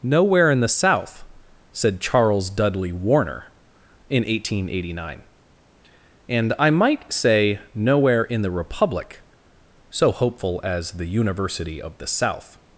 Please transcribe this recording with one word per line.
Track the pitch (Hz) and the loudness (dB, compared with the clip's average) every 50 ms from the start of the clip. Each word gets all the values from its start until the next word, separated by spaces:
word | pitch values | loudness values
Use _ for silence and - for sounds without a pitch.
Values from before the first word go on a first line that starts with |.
| - | 0
"Nowhere | 127 139 165 185 202 190 180 170 156 | 2 4 4 4 4 6 6 6 6
in | 139 127 | 4 4
the | 120 | 2
South," | 113 - - - 190 170 98 - - - - - - - - - - - _ _ _ _ | 2 0 2 2 2 2 2 -2 -8 -16 -18 -20 -20 -20 -20 -20 -20 -20 _ _ _ _
said | - - 110 95 90 | 0 0 0 0 0
Charles | - - - 127 117 110 104 101 92 95 | -4 0 2 4 4 4 2 0 -2 -4
Dudley | 98 104 107 - - 95 92 90 87 | -2 0 0 0 0 -2 -4 -4 -6
Warner, | 87 92 104 135 151 110 76 64 62 - - _ _ _ _ _ _ _ _ _ _ _ | -4 0 2 2 2 2 0 -6 -12 -14 -18 _ _ _ _ _ _ _ _ _ _ _
in | - 139 123 113 | -2 -2 -2 0
eighteen | - 113 110 - - 110 101 95 87 | 0 -2 -4 -2 -4 -4 -4 -4 -4
eighty | - 92 87 85 85 85 | -4 -6 -6 -6 -10 -10
nine, | 82 80 71 - 110 - _ _ _ _ _ _ _ _ _ _ _ _ _ _ _ _ _ _ _ - | -10 -12 -12 -14 -18 -20 _ _ _ _ _ _ _ _ _ _ _ _ _ _ _ _ _ _ _ -2
"and | 120 117 113 113 110 | -2 0 0 0 0
I | - 147 156 | 2 2 4
might | 156 170 208 269 302 - - - | 4 4 4 2 0 -2 -6 -10
say, | - - - 123 110 107 104 104 101 104 - - - | -8 0 2 4 4 4 4 2 0 -4 -8 -12 -6
nowhere | 110 107 123 139 143 139 131 120 113 113 | -2 0 2 2 4 4 4 2 2 0
in | - 120 110 | -2 -2 -2
the | 101 95 | -2 -2
Republic, | 90 90 85 - - - 220 175 104 82 - - - - - _ _ _ _ _ _ _ _ _ _ _ _ _ | -2 -4 -6 -6 -2 -2 -2 0 0 -8 -8 -10 -20 -20 -20 _ _ _ _ _ _ _ _ _ _ _ _ _
so | - - 165 135 104 | -2 0 0 0 2
hopeful | - 127 123 120 - - 92 87 - - | 0 -2 -2 -2 -4 -6 -4 -4 -4 -4
as | 95 90 87 85 - - | -4 -4 -4 -6 -8 -8
The | 87 87 | -8 -6
University | 85 92 113 113 101 92 92 98 92 - - 85 82 80 73 | -4 -2 0 0 0 -2 -2 -4 -6 -4 -6 -8 -8 -8 -10
of | - 80 78 | -12 -14 -14
the | _ - | _ -10
South." | - - - 123 110 80 - - - - - _ _ _ | -8 -4 -2 -2 -4 -4 -6 -12 -20 -20 -20 _ _ _